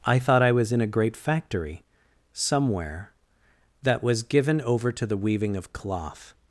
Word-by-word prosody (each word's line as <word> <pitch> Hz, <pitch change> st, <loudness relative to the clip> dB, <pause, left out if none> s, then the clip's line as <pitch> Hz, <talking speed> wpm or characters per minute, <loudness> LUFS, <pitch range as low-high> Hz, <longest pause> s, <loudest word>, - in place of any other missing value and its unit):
I 120 Hz, +3 st, +4 dB
thought 125 Hz, 0 st, +5 dB
I 125 Hz, -1 st, +6 dB
was 120 Hz, -2 st, +2 dB
in 120 Hz, -1 st, +2 dB
a 110 Hz, -, 0 dB
great 110 Hz, +1 st, 0 dB
factory, 95 Hz, -, -4 dB, 0.5 s
somewhere, 100 Hz, -, -1 dB, 0.7 s
that -, -, +1 dB
was 120 Hz, -2 st, +1 dB
given 145 Hz, +5 st, +2 dB
over 120 Hz, -1 st, 0 dB
to 120 Hz, +1 st, -5 dB
the 105 Hz, -2 st, -2 dB
weaving 105 Hz, 0 st, -1 dB
of 95 Hz, -2 st, -10 dB
cloth. 90 Hz, -6 st, -9 dB
115 Hz, 165 wpm, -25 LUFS, 100-125 Hz, 0.7 s, I